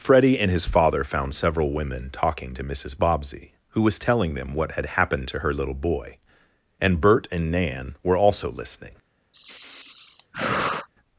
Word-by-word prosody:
Freddie 130 Hz, 0 st, +6 dB
and 105 Hz, -, +2 dB
his 90 Hz, -2 st, +5 dB
father -, -, +3 dB
found 70 Hz, +1 st, -2 dB
several 80 Hz, -3 st, +1 dB
women 65 Hz, -4 st, -6 dB
talking 65 Hz, -1 st, -3 dB
to 70 Hz, -, -8 dB
Missus 70 Hz, -1 st, -1 dB
Bobbsey, 75 Hz, -1 st, -2 dB, 0.2 s
who 110 Hz, -, 0 dB
was 110 Hz, -1 st, +5 dB
telling 110 Hz, -12 st, +1 dB
them 70 Hz, +1 st, -8 dB
what 80 Hz, +1 st, -3 dB
had -, -, -6 dB
happened 65 Hz, -, +1 dB
to -, -, -4 dB
her -, -, -1 dB
little 65 Hz, -1 st, -5 dB
boy, 70 Hz, -, -5 dB, 0.6 s
and 90 Hz, -3 st, +2 dB
Bert -, -, +5 dB
and 85 Hz, -2 st, -2 dB
Nan 70 Hz, -7 st, -3 dB
were 90 Hz, +1 st, +3 dB
also 100 Hz, 0 st, +3 dB
listening. -, -, -4 dB
80 Hz, 155 wpm, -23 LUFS, 70-90 Hz, 0.6 s, Freddie